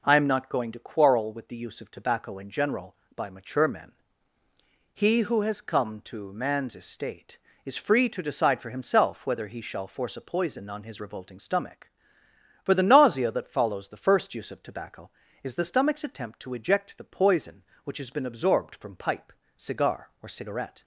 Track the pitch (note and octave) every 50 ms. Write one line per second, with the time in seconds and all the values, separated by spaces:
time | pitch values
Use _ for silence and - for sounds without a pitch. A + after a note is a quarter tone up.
0 | - C#3+ D3 D3 D3 C#3 C3+ C3 - _ - B2+ A#2+ A#2 A2 A#2+ _ - - D#3+
1 | D3+ C#3 B2+ A#2 G#2+ A2 G#2+ A2+ - _ B2 A#2 A#2+ A2+ - - G#2+ - - A#2+
2 | G#2+ B2+ A#2+ A2+ - - G2+ F#2+ G2 G2+ - C#3+ C#3+ D3 B3+ G2 F#2 F#2 _ _
3 | _ _ _ - A2 G2+ F#2 F#2+ _ - - D3 D#3 D3 G#2 E2 - G1+ _ _
4 | _ _ _ _ _ _ _ _ _ _ _ _ _ _ _ _ _ _ _ -
5 | G3+ G#3+ A3+ A#3 G#3 F#3+ A#3+ A3 G3+ G#3+ G#3 - - - E3+ C#3+ B2 G#2+ G#2+ G#2
6 | _ - - G#2+ G2+ G2 G2 G#2+ B2 C#3 C#3+ C#3+ C3+ B2+ - F#2+ - - - -
7 | D3 C3 F2+ F2 _ - - _ _ _ _ _ _ - - - - - G#3+ B3
8 | B3+ A3+ - - D3+ D3+ C3+ - E3 C#3+ C3 - - A#2 A2+ C3 B2 - - A3+
9 | D#3+ G2 F#2 - - C3+ B2 A2+ A2 G2 A2 A#2 - - - G2+ G2 - - -
10 | B2+ A2+ - A#2+ - - - F3+ F#3 D3 - A2+ G2+ G2+ G2+ G#2 G2+ A2+ G#2+ -
11 | G#2+ G2+ G#2 F#2+ F#2 - F#2+ G2 - - F3+ F3+ C3 F2 - _ - _ _ _
12 | _ _ _ _ _ _ _ _ _ _ _ _ _ - F#3+ E3+ F#3 G3 B3 D4
13 | D4+ - D3 C#3 B2 A2+ G#2+ B2 - _ - C3+ A#2+ A2+ G#2 G2 G2 - G#2+ -
14 | - F#3+ G3 F#3 - - - A#2 G2+ - G2 _ - - G#2 - E2 E2+ - -
15 | F2 - _ _ _ _ _ _ - C3+ - - E3+ - - B3+ C#4 D4 D4 -
16 | - C4 _ - B2+ A2 - _ - C3 B2+ A#2 G#2+ E3+ G3 G3+ - - - -
17 | G#2+ _ - - F#3+ G3+ F#3+ D#3 - - - G2+ _ _ _ _ _ C#3+ C3+ -
18 | C#3 A#2+ _ D3 C3 B2+ A#2 A2+ C#3+ F#3+ F3 A#2 F2 - - - - G2+ F#2+ _
19 | - E3 C3 - _ - _ _ _ _ _ - - - B2 - C#3+ C3 F2+ -
20 | - _ _ _ - G#2 - - A2+ G#2 G2+ A#2+ A#2+ - _ - _